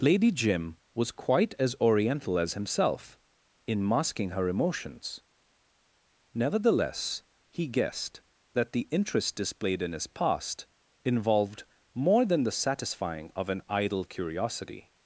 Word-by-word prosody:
Lady 200 - +7
Jim 90 - 0 0.2
was 115 -1 0
quite 175 - +2
as 130 -1 +2
Oriental 110 -2 +3
as 85 -1 0
himself 100 -1 -1 0.5
in 105 -3 0
masking 110 - +1
her 95 0 -1
emotions. 90 - -2 1.1
Nevertheless, 210 - +2 0.3
he 170 -2 -3
guessed 120 - -2 0.3
that 120 -1 +1
the 120 - -1
interest 195 +7 +1
displayed 95 -2 -2
in 85 -1 -3
his 80 - -4
past - - -1 0.4
involved 110 -4 +2 0.3
more 195 - +5
than 175 - +3
the 110 -4 0
satisfying 85 - -2
of 95 +1 -3
an 95 0 -2
idle 100 -1 0
curiosity. 85 -3 -5
110 Hz, 125 wpm, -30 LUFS, 95-135 Hz, 1.1 s, Lady